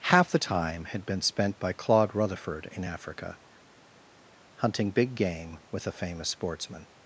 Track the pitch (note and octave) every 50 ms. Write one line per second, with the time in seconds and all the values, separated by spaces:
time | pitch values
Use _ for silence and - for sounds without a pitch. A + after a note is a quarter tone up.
0 | - - F3+ F3+ F3+ - - D#3+ - - G2 F2 E2 D#2+ E2 E2+ E2+ - - G2+
1 | F#2+ - G2 F#2 - - - - G2+ G2+ G2+ - - F#2 F#2 - - - A2+ A2
2 | G#2+ G2 - G#2 G#2+ G2 F#2+ F2+ - - D#2 D#2 - - - F#2 F#2 F2+ E2+ E2
3 | - E2 D#2+ - F#2 F2 F2+ - - - - - - - - - - - - -
4 | - - - - - - - - - - - - - A2+ G2+ - G#2+ G2+ F#2+ B2
5 | A#2+ B2+ B2+ A2+ G#2+ F#2 E2+ E2 E2 E2 E2 D#2+ - - - - - G2+ - -
6 | F#2+ F2+ F2 E2 E2 - - - - F2+ D#2+ - - - G2 E2 D#2 - - -
7 | -